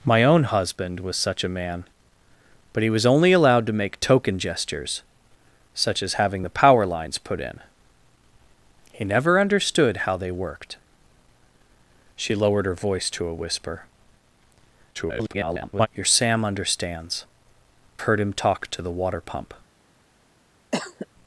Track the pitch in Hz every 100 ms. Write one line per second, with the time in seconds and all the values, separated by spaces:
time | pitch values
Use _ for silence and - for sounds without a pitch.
0 | 127 113 127 165 117 104 90 - 90 90
1 | 92 - 101 95 92 90 87 87 90 _
2 | _ _ _ _ _ _ _ - 110 110
3 | 120 143 175 185 143 120 113 107 101 -
4 | - 131 - 95 87 82 - 76 71 -
5 | _ _ _ _ _ _ _ - - 101
6 | 95 - 101 95 90 - 139 123 95 82
7 | 80 - - 87 64 50 - _ _ _
8 | _ _ _ _ _ _ _ _ _ -
9 | 101 107 156 180 202 202 - - 131 98
10 | - 92 92 90 90 69 - - _ _
11 | _ _ _ _ _ _ _ _ _ _
12 | _ - - 107 104 104 95 87 104 92
13 | - - 85 82 85 - - 85 - _
14 | _ _ _ _ _ _ _ _ _ -
15 | 82 - 110 98 101 78 - 98 110 -
16 | 95 - 117 113 107 101 90 - 90 82
17 | 85 - - _ _ _ _ _ _ -
18 | - 104 101 95 107 95 - - 90 87
19 | 92 87 - - - - _ _ _ _
20 | _ _ _ _ _ _ _ - - _
21 | - _